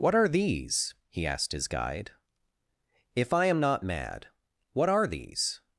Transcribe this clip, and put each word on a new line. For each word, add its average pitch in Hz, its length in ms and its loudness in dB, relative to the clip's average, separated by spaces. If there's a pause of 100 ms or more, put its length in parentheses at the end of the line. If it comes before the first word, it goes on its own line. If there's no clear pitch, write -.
"What 185 140 2
are 226 120 6
these?" 147 680 0 (140)
he 82 180 -2
asked - 240 -4
his 76 160 -6
guide. 71 460 -6 (1040)
"If - 180 0
I 180 140 4
am 170 120 4
not 139 240 2
mad, 71 440 -6 (440)
what 151 160 2
are 202 180 2
these?" - 540 -6 (180)